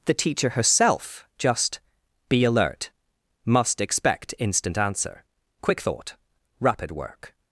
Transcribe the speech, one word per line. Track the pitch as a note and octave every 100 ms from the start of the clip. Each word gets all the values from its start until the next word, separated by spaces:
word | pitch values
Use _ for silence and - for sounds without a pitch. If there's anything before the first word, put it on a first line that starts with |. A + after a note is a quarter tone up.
The | -
teacher | - E3 C#3+ B2+
herself | A#2+ - - A3+ - - - _ _
just | B2+ A#2 - - _ _ _ _ _
be | B2
alert, | A#2+ A#2 E2+ - - _ _ _ _ _
must | - B2 A#2+ -
expect | G2+ - C3+ - - -
instant | A2 F#2+ F#2+ F2+
answer, | G2+ G2+ - - _ _ _ _
quick | - F#3+
thought, | - - - - _ _ _ _
rapid | B2+ - F#2+
work. | D2+ C2 - - _ _